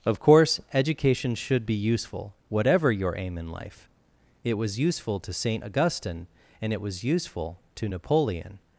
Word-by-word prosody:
Of 110 -1 +1
course, 155 +1 +8
education 135 -3 +1
should 125 -1 -1
be 110 0 -1
useful, 110 -1 -3 0.2
whatever 135 - +4
your 95 -5 -2
aim 90 -3 -6
in 85 0 -9
life. 85 - -14 0.6
It 115 -1 0
was 110 +1 -3
useful 135 - -1
to 90 - -10
Saint 110 +6 -2
Augustine 95 - -2 0.3
and 110 0 -2
it 105 - -3
was 100 -2 -7
useful 125 - -3 0.2
to 110 - -4
Napoleon. 100 - -1
110 Hz, 155 wpm, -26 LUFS, 95-135 Hz, 0.6 s, course